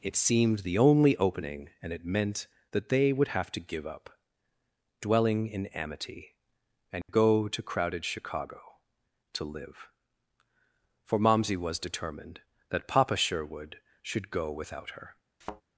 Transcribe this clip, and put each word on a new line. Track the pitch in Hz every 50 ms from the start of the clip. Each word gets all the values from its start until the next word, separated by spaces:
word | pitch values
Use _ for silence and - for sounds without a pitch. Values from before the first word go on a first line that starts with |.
It | - 98 -
seemed | - - - 123 117 117 113 110 104
the | 92 90 87
only | 101 123 147 147 147 147 143 139
opening, | - 95 95 - - 76 73 73 71 71 - _ _
and | - 82 82
it | 80 82
meant | 85 92 104 104 104 104 - - _ _ _ _ _
that | - 104 101 -
they | 131 131 139 139
would | 135 131 143 -
have | - 95 90 -
to | - -
give | 85 - 85 78 73
up | 78 76 73 _ - _ _ _ _ _ _ _ _ _ _ _ _ _ _ _ _ _ _
"dwelling | - 104 110 113 113 113 107 107 110 107
in | 98 98 98
amity" | - - 80 78 76 76 - - - - - - - _ _ _ _ _ _ _ _ _ _ _ _
and | - 90 - -
go | - 113 110 110 110 107 107
to | 104 - -
crowded | - - - 98 87 87 87 85 85
Chicago | - - - - - - 78 69 65 - - - - - _ _ _ _ _ _ _ _ _ _ _ -
to | - 80
live. | 76 76 76 67 67 - - - - _ _ _ _ _ _ _ _ _ _ _ _ _ _ _ _ _ _ _ _ _ _ _
For | - 120 104
Momsey | 107 110 110 110 107 - 98
was | 90 87 82 82 -
determined | - 85 - - 87 82 73 76 73 78 80 - _ _ _ _ _ _
that | - 87 -
Papa | - - 135 131 - 107
Sherwood | 92 - - 92 82 78 76 78 76 76 76 - - _ _ _ _
should | _ - - 110 98 _
go | - 92 80 76
without | 76 78 78 - 73 69 69 -
her. | - - - - - _ _ _ _ _ - - - - _ _ _